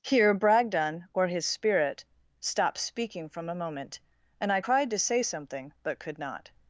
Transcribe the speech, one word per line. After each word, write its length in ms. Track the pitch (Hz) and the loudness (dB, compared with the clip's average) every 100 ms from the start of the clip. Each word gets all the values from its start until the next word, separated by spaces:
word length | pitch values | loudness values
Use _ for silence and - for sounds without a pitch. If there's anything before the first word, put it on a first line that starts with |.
Here 300 | - 262 208 | 2 4 6
Bragdon, 720 | 202 214 220 240 180 156 165 175 | 4 6 4 4 0 0 -4 -6
or 140 | 190 180 | 0 0
his 180 | 175 | 0
spirit, 600 | - - - 190 147 - - _ _ _ | -4 -2 2 2 2 -2 -16 _ _ _
stopped 400 | - - 175 - | -4 0 0 -2
speaking 500 | - - 226 180 160 | -8 -6 -6 -6 -10
from 200 | 170 170 | -8 -8
a 60 | |
moment, 440 | 175 170 143 139 - _ _ _ _ | -6 -6 -8 -10 -14 _ _ _ _
and 120 | 202 | 0
I 100 | 190 | 0
cried 320 | 190 262 277 | 2 2 2
to 80 | 208 | -2
say 240 | - 247 | 0 0
something, 500 | 240 160 143 135 135 _ | 0 -6 -8 -10 -10 _
but 160 | - 131 | -6 -6
could 180 | - 151 | -8 -8
not. 340 | 143 98 - _ | -8 -10 -16 _